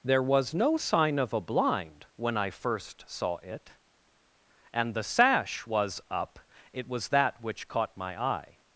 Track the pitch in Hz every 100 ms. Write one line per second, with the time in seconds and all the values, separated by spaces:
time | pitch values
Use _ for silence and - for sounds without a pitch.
0 | 127 131 131 135 131 165 262 320 - 185
1 | 156 143 127 110 85 127 262 117 82 76
2 | - - 117 113 98 - 123 110 - -
3 | - - 95 87 92 107 - - _ _
4 | _ _ _ _ _ _ - - 117 110
5 | 104 - 254 214 107 - 117 110 104 -
6 | _ 92 87 - _ - - 127 131 123
7 | - 139 135 - 113 104 - 120 110 -
8 | 92 90 127 95 71 - _